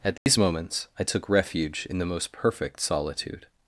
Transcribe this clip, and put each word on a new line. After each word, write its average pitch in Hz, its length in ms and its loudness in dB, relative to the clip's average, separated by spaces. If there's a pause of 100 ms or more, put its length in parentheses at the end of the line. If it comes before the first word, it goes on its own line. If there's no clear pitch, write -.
At 98 140 0
these - 240 2
moments 85 600 2
I 101 60 -2
took - 260 -2
refuge 87 580 2
in 95 120 -2
the 87 60 0
most 87 260 -4
perfect - 480 -2
solitude. - 640 -4 (220)